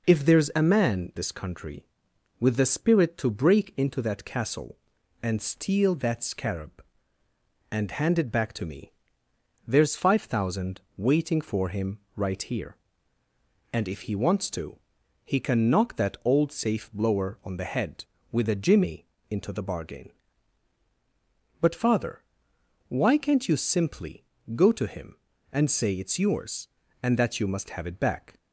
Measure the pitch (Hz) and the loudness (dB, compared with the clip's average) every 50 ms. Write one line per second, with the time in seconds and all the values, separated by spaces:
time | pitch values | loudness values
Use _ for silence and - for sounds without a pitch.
0 | _ - 180 147 139 156 160 160 147 147 - 156 156 165 196 220 196 135 101 92 | _ 6 4 6 8 6 6 6 6 2 0 2 4 4 4 4 4 2 2 0
1 | 87 - _ 87 85 - - - - 92 85 - - 78 73 73 - _ _ _ | -4 -6 _ -8 -8 -8 -8 -6 -6 -6 -6 -6 -8 -10 -10 -12 -16 _ _ _
2 | _ _ _ _ _ _ _ _ 113 131 117 123 131 - - - _ 233 226 202 | _ _ _ _ _ _ _ _ 0 2 2 2 0 0 0 0 _ 4 6 6
3 | 175 160 - - - 123 104 101 127 165 202 220 202 - _ - 135 143 - 135 | 6 2 0 -2 -2 -2 0 2 4 4 4 4 2 -2 _ -2 -2 -2 -2 -2
4 | 113 113 101 - - - - 127 110 - - - 65 - - _ _ _ _ _ | -4 -4 -4 -4 -8 -8 -6 -6 -6 -4 -8 -10 -10 -12 -16 _ _ _ _ _
5 | _ _ _ _ - 117 113 110 - - - _ - - 190 202 202 190 180 139 | _ _ _ _ -4 -2 -2 -2 -4 -8 -10 _ -4 0 2 2 4 2 2 0
6 | - 117 117 - - - - - - 120 92 80 78 67 _ - - _ _ _ | -2 -2 -2 -2 -6 -10 -8 -6 -4 -4 -4 -4 -8 -12 _ -20 -20 _ _ _
7 | _ _ _ _ _ _ _ _ _ _ _ _ _ _ 107 107 104 95 - - | _ _ _ _ _ _ _ _ _ _ _ _ _ _ -4 -2 -2 -4 -2 -2
8 | 147 165 175 165 151 117 107 117 110 - - - 98 80 69 71 71 _ _ _ | 0 2 2 0 0 -2 -2 -2 -2 -2 -6 -8 -8 -8 -8 -12 -16 _ _ _
9 | _ _ _ _ _ _ _ _ _ _ _ _ _ - 117 143 156 143 - - | _ _ _ _ _ _ _ _ _ _ _ _ _ 2 4 4 4 4 0 0
10 | - 180 208 214 - - - 107 95 92 90 98 90 92 92 - _ _ _ - | 2 2 2 2 0 -2 -2 -2 -2 -2 -4 -4 -6 -6 -8 -10 _ _ _ -2
11 | 98 123 147 165 160 - 165 160 - - - 98 92 90 92 101 95 95 104 - | 2 2 2 2 2 0 -2 -2 -2 -2 -2 -2 -2 -2 -2 -4 -4 -4 -6 -8
12 | _ _ _ - 101 98 95 92 - - 123 107 80 - - _ _ _ _ _ | _ _ _ -4 -2 -2 -2 -4 -6 -6 -6 -6 -6 -8 -14 _ _ _ _ _
13 | _ _ _ _ _ _ _ _ _ _ _ _ _ _ - 117 110 92 98 - | _ _ _ _ _ _ _ _ _ _ _ _ _ _ -4 -2 -2 -2 -6 -8
14 | - - 104 98 113 160 196 196 - - - 92 78 73 - _ _ _ _ _ | -6 -6 -2 0 2 2 2 0 -2 -6 -6 -8 -8 -8 -12 _ _ _ _ _
15 | _ _ _ _ _ - - 131 - - 127 117 113 113 139 196 240 - - - | _ _ _ _ _ -4 -4 -2 0 2 2 2 4 4 4 4 2 0 0 -2
16 | 104 98 - - _ 120 135 147 151 143 - - - 113 110 110 - - - 98 | -2 -2 -2 -2 _ 2 2 2 2 0 -4 -6 -4 -2 -2 -4 -6 -10 -4 -2
17 | 107 113 107 98 95 95 - _ _ 107 92 90 90 - - 131 107 78 - - | 0 0 2 0 -2 -4 -6 _ _ -8 -6 -6 -6 -4 -4 -4 -4 -4 -8 -16
18 | - _ _ _ _ _ - 113 117 107 107 98 101 170 208 214 180 85 80 - | -20 _ _ _ _ _ -2 0 0 0 -2 0 4 4 4 4 4 0 -4 -12
19 | _ _ _ _ _ _ 107 101 - - 92 104 95 101 92 82 80 76 73 67 | _ _ _ _ _ _ -6 -6 -6 -6 -8 -8 -6 -6 -6 -6 -6 -10 -12 -14
20 | 64 - _ _ _ _ _ _ _ _ _ _ _ _ _ _ _ _ _ _ | -14 -20 _ _ _ _ _ _ _ _ _ _ _ _ _ _ _ _ _ _
21 | _ _ _ _ _ _ _ _ _ _ _ _ 160 165 - - - 240 233 185 | _ _ _ _ _ _ _ _ _ _ _ _ 0 0 0 2 2 2 2 2
22 | - 76 - - _ _ _ _ _ _ _ _ _ _ _ _ _ _ 123 127 | 0 -4 -10 -12 _ _ _ _ _ _ _ _ _ _ _ _ _ _ -2 2
23 | 156 226 285 302 - 294 294 254 - - 156 - - - - 180 170 151 - - | 4 4 4 4 2 2 0 2 2 2 0 0 0 -2 0 0 0 0 -4 -8
24 | 87 78 - - _ _ _ _ _ - 113 123 175 226 226 - 120 - - 80 | -10 -12 -12 -14 _ _ _ _ _ -10 0 4 4 4 4 2 -4 -6 -6 -12
25 | 67 - - _ _ _ _ _ _ _ - 143 151 143 - - 120 104 95 90 | -16 -16 -20 _ _ _ _ _ _ _ -2 0 0 0 0 -2 -2 -2 -2 -4
26 | 92 - - - 190 208 151 - 85 - - - - _ _ _ _ _ _ _ | -4 -6 -4 -2 0 0 0 -2 -6 -10 -12 -12 -12 _ _ _ _ _ _ _
27 | - 123 123 113 123 117 - - 113 98 95 98 - - - - 85 87 90 - | -2 0 2 2 2 0 0 -2 -2 -2 -2 -4 -6 -8 -10 -8 -8 -8 -6 -2
28 | 139 120 - - _ - - _ _ _ | -2 -2 -2 -4 _ -20 -20 _ _ _